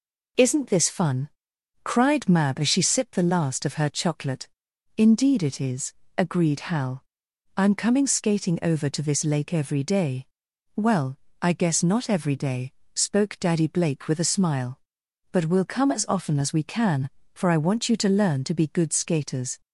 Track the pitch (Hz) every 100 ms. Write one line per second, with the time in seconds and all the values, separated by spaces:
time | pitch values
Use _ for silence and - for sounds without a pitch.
0 | _ _ _ - 254 302 254 185 - -
1 | 160 127 147 _ _ _ _ _ - 240
2 | 269 294 - 175 143 131 147 - - -
3 | - - 175 180 139 - 156 - 147 -
4 | 180 - 139 127 - _ _ _ _ -
5 | 220 220 269 254 147 - 135 127 - _
6 | - - 180 180 160 143 - 160 127 131
7 | _ _ _ _ _ - 196 202 214 254
8 | 277 - 220 208 - 165 170 160 147 -
9 | 147 143 156 147 147 165 139 143 139 196
10 | 156 127 - _ _ _ _ - 220 202
11 | 131 135 - _ 180 165 170 160 170 220
12 | - 190 151 139 139 127 127 _ - -
13 | - 202 208 - 175 165 160 185 165 135
14 | - 156 165 - 180 139 123 131 _ _
15 | _ _ _ 185 160 185 180 - 277 214
16 | - 196 - 147 139 160 147 220 226 139
17 | 135 - - - 185 165 156 226 - 233
18 | 202 196 202 135 139 160 156 - 160 -
19 | - 160 139 131 127 - _